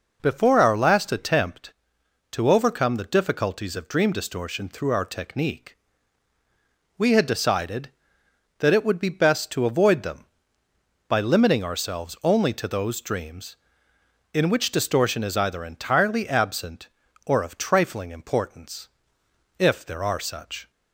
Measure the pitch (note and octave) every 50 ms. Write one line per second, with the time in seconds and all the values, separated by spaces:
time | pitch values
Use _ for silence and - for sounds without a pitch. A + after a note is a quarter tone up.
0 | _ _ _ _ - C#3+ - - G#3+ B3 C4+ A#3+ D3+ A2+ G#2+ G#2 B2 D#3 G3 G#3
1 | - - - - - - E3 D3 G2 E2+ - - - - _ _ _ _ _ _
2 | _ _ _ _ _ _ - - A#2 C3 F3+ A3 A#3 A#3+ - - C3 A#2+ B2 G#2+
3 | G2 - - G3 F#3+ - - - A2+ G2 F#2+ - G#2+ F#2 - F#2+ E2+ _ - D#3
4 | G3+ G#3+ E3+ G2+ - - - F#2 F2 E2+ - - G2+ F#2+ - - C#3+ C#3 B2 G2+
5 | F#2 - - - F2 - - B2 D#3 D3+ F2 - _ - _ _ _ _ _ _
6 | _ _ _ _ _ _ _ _ _ _ _ _ _ _ _ _ _ _ _ -
7 | G3+ A#3+ A3+ A3 E3+ B2+ A#2 - - A#2+ G2+ F2+ E2+ E2+ G2+ B2+ C#3 - _ _
8 | _ _ _ _ _ _ _ _ _ _ _ _ - D3 E3+ A3 - A3 F#3+ E3+
9 | - F#3+ - _ E3 D#3 D#3 - - - - C#3 B2 A#2 A#2 E3 G3 G#3+ F#3 C3+
10 | G#2+ F2 C#2+ - _ _ _ _ _ _ _ _ _ _ _ _ _ _ _ _
11 | _ _ A2+ G#2+ G#2 A2+ D3+ G#3+ A#3+ A#3 D#3+ A2+ F#2 F2 F2 - - - F#2 E2+
12 | E2+ E2+ - _ - E3 G3+ A3+ G3+ C3+ A2 - - G2+ - G2+ G2 A2+ A#2+ -
13 | _ - G#2+ F2+ D#2+ D#2 E2 F#2 - - - _ _ _ _ _ _ _ _ _
14 | _ _ _ _ _ _ - D#3 D#3 E3+ G#3+ B3 - - - D#3+ - - - C3+
15 | B2 A2+ - A#2+ G#2+ G2+ F2+ G#2+ G2 G2 F2+ F2 E2 E2 D#2+ _ - - B2+ D3
16 | G3 G#3+ G#3+ A#3 G3+ - C#3 B2 G#2+ F#2+ - - - E2+ E2 - - _ _ _
17 | _ _ _ _ _ - C#3+ A#2 F2 E2+ - - - - F#3 F#3+ F3 - - A2
18 | F2+ E2+ E2+ E2 - - - A#2+ G2 - _ E2+ E2 - - - - _ _ _
19 | _ _ _ _ _ _ _ _ _ _ _ _ F#3 D#3+ - - - - F2 E2
20 | F#2+ G#2 F#2+ D#2+ - - - D#2 - _ - - - _ _ _ _ _